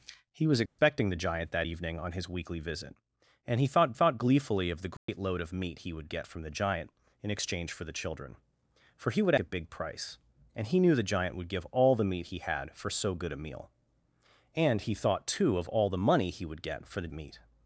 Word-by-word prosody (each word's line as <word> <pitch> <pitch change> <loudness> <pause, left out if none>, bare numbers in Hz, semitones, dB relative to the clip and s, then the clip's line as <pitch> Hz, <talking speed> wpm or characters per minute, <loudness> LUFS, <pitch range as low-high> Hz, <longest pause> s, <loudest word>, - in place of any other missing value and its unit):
He 155 +1 0
was 140 -6 +5
expecting 145 -2 +3
the 90 - -1
giant 85 -2 -2
that 85 -1 +1
evening 85 0 -5
on 90 -1 -6
his 90 -1 -6
weekly 90 -1 -6
visit, 80 -1 -7 0.5
and 120 0 +1
he 140 - +5
thought 165 -1 +5
thought 160 +1 +4
gleefully 120 -7 +3
of 85 - -5
the - - -5
great - - -9
load 95 -2 -2
of 85 +1 -8
meat 90 -2 -5
he 90 - -8
would 80 -1 -11
get - - -6
from 85 - -11
the 80 - -9
giant 95 +4 -1 0.3
in 105 - -6
exchange 85 -4 -2
for - - -8
the - - -10
children, - - -7 0.6
for - - -2
he 210 - +2
would 180 -4 +6
a - - -1
big 90 -4 -7
price, - - -7 0.4
and 110 -1 -4
he 185 - +4
knew 175 -4 +7
the 115 - +2
giant 90 -2 0
would 90 -2 -8
give 95 -4 -4
all 130 +1 +6
the 110 - +2
meat 90 -3 -2
he 90 -2 -8
had - - -4
for - - -6
so 100 -3 0
good 85 -2 -5
a 70 - -7
meal. 75 +1 -11 0.9
And 150 - +4
he 110 - -2
thought 95 - +1
too - - +3
of 90 - -3
all 105 -3 +3
the 95 - -3
money 95 -2 +4
he 90 - -8
would 80 -1 -11
get - - -6
for - - -6
the 85 - -7
meat. 75 -2 -12
95 Hz, 240 wpm, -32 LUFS, 85-115 Hz, 0.9 s, knew